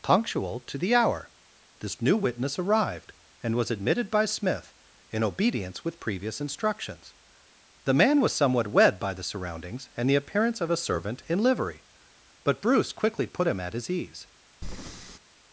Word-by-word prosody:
Punctual 190 - +1
to 130 - -8
the 185 +11 +2
hour, 240 -1 +3 0.5
this - - -7
new - - +4
witness 135 - -2
arrived, 210 +4 0 0.3
and 115 -1 -1
was 120 -1 0
admitted 115 - 0
by 215 0 +3
Smith 210 -3 -2 0.4
in 110 0 -1
obedience 110 - -1
with 165 0 -5
previous 105 +2 -5
instructions. 205 +10 -4 0.7
The - - +3
man 290 +1 +6
was 270 - +3
somewhat 125 -6 +3
wed 100 -2 +6
by 95 +1 -3
the 90 -1 -11
surroundings 90 +6 -7
and 120 +2 0
the 140 - +6
appearance 210 +10 0
of 170 0 -1
a 170 - +3
servant 125 -8 -3
in 170 +5 +1
livery, 255 +2 +1 0.6
but - - +1
Bruce - - +3
quickly 220 +1 -1
put 180 -2 -1
him 95 - 0
at 90 +2 -6
his 120 +7 -5
ease. 180 -1 -6
140 Hz, 160 wpm, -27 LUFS, -, 0.7 s, man